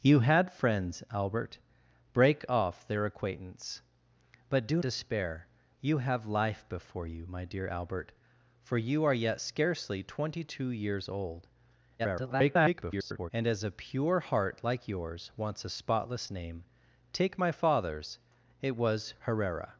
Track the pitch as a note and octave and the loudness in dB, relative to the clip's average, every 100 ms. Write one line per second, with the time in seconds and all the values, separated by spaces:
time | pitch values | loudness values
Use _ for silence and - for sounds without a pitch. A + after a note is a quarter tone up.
0 | C3+ C#3+ A#2 B2+ F#3 - B2 G#2 F2+ - | 10 8 8 4 4 0 2 2 -2 -6
1 | - G2+ G2 A2 A2 - _ _ _ _ | -6 -2 0 -2 -6 -14 _ _ _ _
2 | _ A#2+ C3 D3+ - B2 F#2 - - G#2 | _ 6 6 6 0 2 2 -2 -4 0
3 | G#2 - G2 E2+ F#2 - - - _ _ | 0 -2 -4 -4 -12 -12 -14 -14 _ _
4 | _ _ _ - _ C3+ A2 D#3+ C#3 - | _ _ _ -20 _ 0 2 0 0 -4
5 | - A2 F2+ E2 - _ _ _ C3+ D3+ | -4 -2 -2 -4 -12 _ _ _ 0 2
6 | B2+ B2 A2 G#2+ A2 G#2+ - F2 - F#2 | 2 -2 0 0 0 -2 -8 -10 -8 -8
7 | E2+ E2 F2 F2+ F2+ F#2+ F#2+ F2+ F2+ F#2 | -6 -8 -8 -8 -6 -6 -4 -4 -4 -6
8 | - - _ _ _ _ - A#2+ A2+ D3 | -8 -18 _ _ _ _ -2 -2 0 2
9 | D3+ B2 A2+ - - - D#3+ E3 - G2 | 2 2 0 -2 -4 0 0 0 -4 -6
10 | F#2+ - D#3 E3 D#3+ - C3 A#2 G#2 G2+ | -4 -4 -4 -4 -10 -6 -4 -2 -2 -2
11 | F#2 G2 F#2 E2 - _ _ _ _ - | -4 -4 -4 -8 -16 _ _ _ _ -2
12 | A2 F#2 B2+ C3 C#3+ C#3 D#3 F3 E2+ G2 | 0 0 0 2 4 4 4 2 -4 -4
13 | - G2 E2+ A#2 A#2 G#2 G2+ - - C3 | -6 -6 -4 0 0 0 -4 -6 -6 -2
14 | D3+ F3+ - A#2+ G2 - A#2 B2+ - F#2+ | 0 0 0 0 0 -2 -4 -4 -4 -4
15 | E2 E2+ - - G#2+ G#2 F#2+ - - A2 | -4 -8 -14 -6 -6 -4 -10 -8 0 0
16 | G#2+ A#2+ - G2 E2+ E2+ - _ _ _ | 0 -6 -6 -8 -8 -10 -16 _ _ _
17 | _ - F#3+ - F3 - E3 C#3 F2+ D2+ | _ -2 -2 2 -2 2 2 4 0 -6
18 | D#2 - _ _ _ _ C3+ A#2 A#2 G#2+ | -10 -16 _ _ _ _ -4 0 2 0
19 | - - - A2 G2 D#2+ - | -4 -8 -2 0 0 -2 -6